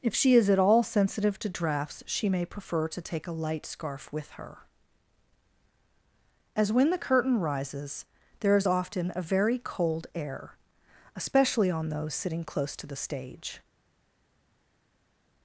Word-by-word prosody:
If 235 -5 -1
she 260 -2 +6
is 235 -4 +7
at 195 - +6
all 205 +5 +7
sensitive 205 -2 +1
to 210 - -3
drafts 155 -5 -3
she 215 - 0
may 185 -2 +1
prefer 170 -4 -3
to 170 +3 -7
take 160 0 -6
a - - -4
light 160 -1 -4
scarf 145 -4 -8
with 150 0 -7
her - - -13 2.0
as 215 -1 +2
when 255 +6 +5
the 365 - +1
curtain 260 -6 +3
rises 140 -3 -4 0.3
there 205 -1 +5
is 200 0 +1
often 180 -1 0
a - - -1
very 195 +8 +1
cold 165 -8 -2
air, 150 -5 -7 0.6
especially 255 -7 +3
on 160 -2 -2
those 155 0 -4
sitting 170 -3 -3
close 145 -1 -4
to - - -10
the 140 - -9
stage. 130 -2 -7
180 Hz, 150 wpm, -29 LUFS, 155-210 Hz, 2.0 s, is